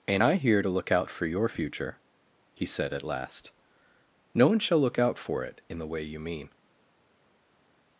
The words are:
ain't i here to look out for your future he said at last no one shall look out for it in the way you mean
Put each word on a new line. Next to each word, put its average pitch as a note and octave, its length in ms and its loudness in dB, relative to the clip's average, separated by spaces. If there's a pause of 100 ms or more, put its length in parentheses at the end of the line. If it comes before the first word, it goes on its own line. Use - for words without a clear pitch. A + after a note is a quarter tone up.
ain't G2 160 4
i C3+ 160 6
here A2+ 260 4
to G2 80 0
look F#2 220 0
out F2+ 180 2
for - 160 -4
your F#2+ 220 0
future - 500 -6 (560)
he F2+ 120 -4
said D2 280 -4
at C#2 80 -6
last C2+ 500 -8 (800)
no A#2+ 140 6
one G#3 140 4
shall E3+ 200 2
look B2 200 2
out A#2+ 180 2
for C#2 240 -6
it B1+ 260 -12
in E2 120 -8
the D#2+ 80 -6
way D#2+ 160 -6
you D#2 160 -10
mean D#2 300 -8 (1500)